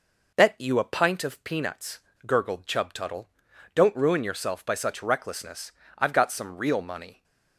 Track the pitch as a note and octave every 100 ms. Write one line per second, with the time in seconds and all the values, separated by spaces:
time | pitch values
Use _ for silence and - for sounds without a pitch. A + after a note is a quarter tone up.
0 | _ _ _ - G#3+ - B2+ B2 G#2 -
1 | E3+ F#3 D3 - - D#3+ B2 - - -
2 | _ _ A2+ B2+ G#2 F2+ - A2+ F2+ -
3 | F2+ F2 A#2 _ _ - - - G3+ C3
4 | D3 F3 G#2+ F#2 G#2 F#2 - G#2 A2 -
5 | G#2 C3 - F2 E2 F2 - _ - -
6 | C#3+ C#3 B2 - G2+ F2+ B2+ A#2+ F2 F2
7 | F2+ - _ _ _